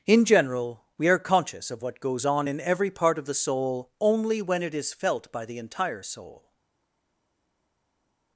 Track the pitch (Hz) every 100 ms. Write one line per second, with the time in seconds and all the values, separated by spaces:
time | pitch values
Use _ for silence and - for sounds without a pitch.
0 | - 226 220 202 139 127 120 117 _ -
1 | 160 180 180 185 151 90 - 117 123 -
2 | 135 127 143 143 143 143 175 180 196 190
3 | 165 156 143 135 - 131 131 127 127 _
4 | 214 220 220 220 180 180 170 151 131 -
5 | 190 127 - 120 113 120 113 - 185 107
6 | - - 87 - _ _ _ _ _ _
7 | _ _ _ _ _ _ _ _ _ _
8 | _ _ _